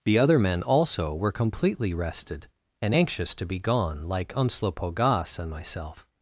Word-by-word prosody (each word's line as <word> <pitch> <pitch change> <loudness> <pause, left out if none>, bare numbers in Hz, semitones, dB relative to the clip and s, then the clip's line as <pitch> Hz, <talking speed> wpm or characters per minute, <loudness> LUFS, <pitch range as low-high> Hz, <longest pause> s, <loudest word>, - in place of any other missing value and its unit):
The 105 +1 +4
other 140 +5 +6
men 90 -3 +1
also 135 - +3
were 105 +7 -1
completely 115 - -1
rested 85 -1 -5 0.3
and 105 +5 +1
anxious 160 - +2
to 95 - -6
be 95 +1 -5
gone 95 -8 -1
like 90 +1 -5
Umslopogaas 95 -12 0
and 85 -2 -7
myself. 80 0 -6
95 Hz, 155 wpm, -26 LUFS, 85-120 Hz, 0.3 s, other